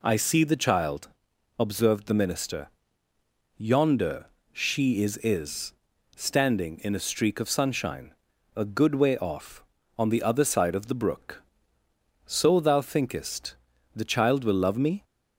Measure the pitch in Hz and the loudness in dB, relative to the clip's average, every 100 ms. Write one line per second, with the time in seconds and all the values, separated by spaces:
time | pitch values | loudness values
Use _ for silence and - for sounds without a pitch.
0 | - 110 - 165 151 147 - 92 78 73 | 2 0 2 2 4 2 2 2 0 -4
1 | - _ _ _ _ - 110 101 113 104 | -10 _ _ _ _ -4 -2 2 2 2
2 | 104 107 95 85 - 80 73 _ _ _ | 0 0 0 -2 -8 -8 -10 _ _ _
3 | _ _ _ _ _ _ 107 127 156 127 | _ _ _ _ _ _ 2 4 4 2
4 | 85 69 - _ _ - - - 135 104 | 0 -4 -14 _ _ -6 -4 0 0 2
5 | 104 101 110 95 73 - - _ _ _ | 0 -2 -2 -2 -4 -10 -10 _ _ _
6 | _ - - 143 135 107 82 82 107 98 | _ -10 -2 0 2 0 -4 -6 -6 -4
7 | - - 110 - 113 - 135 120 95 69 | -4 -2 -2 0 -4 -2 -2 -2 -6 -8
8 | 64 _ _ _ _ - 104 98 151 139 | -16 _ _ _ _ -6 -4 2 2 4
9 | 139 127 87 78 - - _ _ _ - | 2 2 -4 -6 -12 -20 _ _ _ -2
10 | 113 113 110 117 143 - 87 95 110 127 | 0 2 0 0 2 2 0 -2 -4 -2
11 | 101 67 - - _ _ _ _ _ _ | -2 -2 -12 -18 _ _ _ _ _ _
12 | _ _ - - 151 180 151 143 131 156 | _ _ -8 2 4 4 4 2 0 -2
13 | 127 76 - - - - _ _ _ 110 | -2 -4 -8 -10 -12 -18 _ _ _ -8
14 | 110 - 113 139 117 95 92 107 151 196 | -2 2 2 2 2 2 2 2 -2 -2
15 | _ _ _ | _ _ _